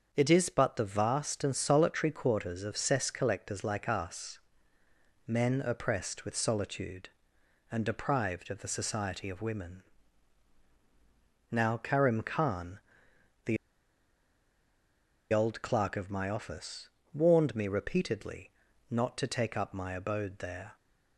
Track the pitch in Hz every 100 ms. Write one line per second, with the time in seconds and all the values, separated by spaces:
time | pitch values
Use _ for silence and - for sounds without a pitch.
0 | _ - 139 175 180 - 131 - 104 101
1 | 110 139 147 - 143 131 - 147 170 -
2 | 156 - 135 107 90 87 104 - - 135
3 | - - 127 95 - 101 110 101 - 107
4 | 85 - - - _ _ _ _ _ _
5 | _ _ - 117 123 131 120 117 - 98
6 | - - 107 - - 110 95 - 90 92
7 | - _ _ _ _ _ _ 117 110 104
8 | - 139 101 87 - 101 - - 104 110
9 | 98 87 98 90 110 107 87 95 - -
10 | _ _ _ _ _ _ _ _ _ _
11 | _ _ _ _ _ 117 113 117 - 139
12 | 139 110 - - 151 90 87 92 _ _
13 | _ _ _ _ - 110 _ _ _ _
14 | _ _ _ _ _ _ _ _ _ _
15 | _ _ _ 107 110 - - 117 95 107
16 | 92 98 95 104 - 80 - - - _
17 | _ 143 170 165 147 110 101 98 - 92
18 | - 101 - 85 - _ _ _ _ 117
19 | 123 - 135 - 113 107 101 95 92 92
20 | 104 104 101 98 90 90 101 - _ _
21 | _